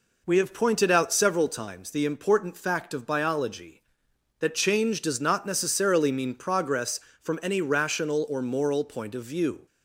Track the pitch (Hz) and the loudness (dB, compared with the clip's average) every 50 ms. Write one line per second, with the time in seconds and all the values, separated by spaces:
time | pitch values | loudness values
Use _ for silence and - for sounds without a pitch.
0 | _ _ _ _ _ - 175 190 190 190 - - 226 233 220 208 202 180 180 170 | _ _ _ _ _ 2 2 2 2 0 -2 0 2 2 4 2 4 6 6 4
1 | 160 - - - 208 202 165 170 156 139 - - 110 104 92 90 95 - - 151 | 4 4 2 2 4 4 4 4 0 0 0 -6 -8 -10 -10 -12 -14 -6 -2 -2
2 | 147 147 147 139 - 196 208 214 214 180 180 - - 180 180 165 - - - 135 | 0 0 -2 -2 2 4 4 4 2 -4 -12 -6 -2 -2 -2 -2 -4 -6 -8 -8
3 | 117 - 151 147 151 160 160 151 135 110 101 - - 110 - _ _ _ _ _ | -4 -2 -2 0 0 0 0 0 -2 -4 -4 -10 -16 -18 -20 _ _ _ _ _
4 | _ _ _ _ _ _ _ _ 160 160 160 - - 190 202 214 220 226 214 160 | _ _ _ _ _ _ _ _ -4 -2 0 0 0 2 2 2 2 0 0 -2
5 | - 165 135 120 143 160 190 196 - 202 185 - - 127 - - 196 202 185 165 | -2 -4 -2 0 2 0 0 0 -2 -4 -2 -2 -2 -2 0 0 2 4 4 4
6 | 151 143 131 131 131 127 123 - - 185 185 190 170 135 143 123 120 - - - | 4 2 0 0 -4 -4 -6 -6 -4 -2 -2 -2 0 0 -2 -2 -2 -4 -6 -8
7 | - - _ _ _ - 165 - - 185 196 190 165 135 143 143 151 151 - - | -10 -16 _ _ _ -4 -4 -4 -2 -2 -2 -2 0 0 2 0 2 0 -2 -2
8 | 165 151 147 151 156 - 143 131 127 120 127 135 147 147 143 143 147 147 - 127 | -2 0 0 -2 0 -2 -2 -4 -2 -2 0 0 0 0 0 0 -2 -4 -6 -8
9 | 110 107 104 127 117 117 143 180 170 139 90 82 - _ _ _ | -8 -6 -8 -10 -10 -6 -2 0 0 0 -2 -4 -14 _ _ _